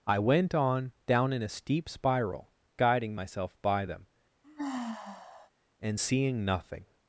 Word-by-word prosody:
I 100 - +4
went 155 - +4
on 130 -3 +2
down 125 +1 +4
in 125 -4 -1
a 105 - -4
steep 140 - -2
spiral, 130 -4 -1 0.3
guiding 120 -3 +3
myself 95 -2 -7
by 100 -1 +1
them, 90 0 -10 1.7
and 105 -1 -2
seeing 130 -4 +2
nothing. 95 -3 -3
120 Hz, 125 wpm, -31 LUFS, 100-130 Hz, 1.7 s, I